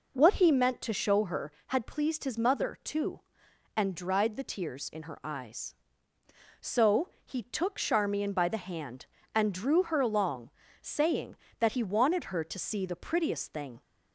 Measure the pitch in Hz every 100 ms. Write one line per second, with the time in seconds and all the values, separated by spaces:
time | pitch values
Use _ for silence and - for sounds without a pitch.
0 | _ 262 320 - 349 269 254 247 - 202
1 | - 202 185 151 147 _ _ 262 226 -
2 | 302 311 269 220 233 262 185 156 - 311
3 | 254 - _ _ _ _ _ - 196 170
4 | 180 190 220 214 269 - 165 131 - 160
5 | 156 147 151 143 117 - - - _ _
6 | _ _ _ - - - - - 220 214
7 | 359 _ _ 254 - - 381 - - 220
8 | 202 202 202 185 175 208 180 170 139 127
9 | - _ _ 220 214 185 233 330 359 302
10 | 247 208 185 127 117 _ - - - -
11 | 311 240 110 - - _ 226 254 202 208
12 | 269 349 - 180 156 190 - 208 185 175
13 | - 349 311 156 - 151 143 123 _ _
14 | _